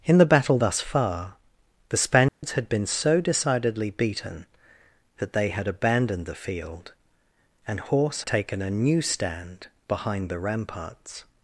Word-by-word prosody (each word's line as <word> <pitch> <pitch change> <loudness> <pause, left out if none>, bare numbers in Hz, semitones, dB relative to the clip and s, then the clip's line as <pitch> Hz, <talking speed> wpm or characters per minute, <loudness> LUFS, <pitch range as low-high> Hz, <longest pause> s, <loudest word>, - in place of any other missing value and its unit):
In 170 +1 +6
the 175 - +10
battle 145 -4 +5
thus 115 -7 +2
far, 95 - -2 0.5
the - - -2
Spaniards 135 +3 +4
had 130 -5 -3
been 105 -3 -1
so 160 - +3
decidedly 120 -10 0
beaten 105 +1 -4 0.7
that - - -7
they 105 -1 +1
had 100 0 -5
abandoned 100 -2 0
the - - -9
field, 85 -2 -10 0.7
and - - -5
horse 145 +1 0
taken 100 -3 -2
a 95 - -5
new 130 +11 +2
stand 90 - -4 0.2
behind 100 -3 -4
the 90 -1 -6
ramparts. 105 +2 -7
110 Hz, 140 wpm, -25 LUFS, 95-135 Hz, 0.7 s, the